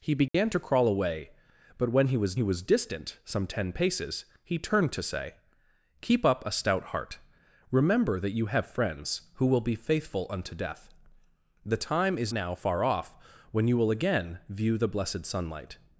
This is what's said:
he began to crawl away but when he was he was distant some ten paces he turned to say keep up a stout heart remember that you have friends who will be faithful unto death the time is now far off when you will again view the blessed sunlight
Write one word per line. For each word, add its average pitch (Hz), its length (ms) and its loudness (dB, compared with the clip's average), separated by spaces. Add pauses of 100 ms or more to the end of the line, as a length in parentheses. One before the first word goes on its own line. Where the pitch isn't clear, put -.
he 151 120 2
began 160 340 2
to 143 100 0
crawl 127 280 4
away 90 420 0 (480)
but 120 140 0
when 135 160 6
he 131 100 2
was 98 180 2
he 120 100 0
was 92 180 2
distant - 600 -2
some 98 240 -2
ten 92 240 -4
paces - 540 -2 (180)
he 170 140 -4
turned 175 340 0
to 117 100 -6
say 69 340 -6 (640)
keep 240 240 2
up 131 200 2
a 104 60 -2
stout - 400 0
heart 64 260 -8 (540)
remember 143 480 2
that 101 160 -2
you 110 120 0
have 110 200 -2
friends 80 680 -4
who 131 100 2
will 127 160 4
be 113 260 -4
faithful 151 400 -2
unto 92 260 -6
death 82 360 -8 (760)
the 110 140 0
time 180 400 0
is 113 160 -2
now 90 220 -2
far 90 280 0
off 117 320 0 (360)
when 110 160 2
you 120 100 4
will 113 140 4
again 110 480 -2 (100)
view 110 300 0
the 110 100 2
blessed 95 380 -4
sunlight 80 500 -6 (220)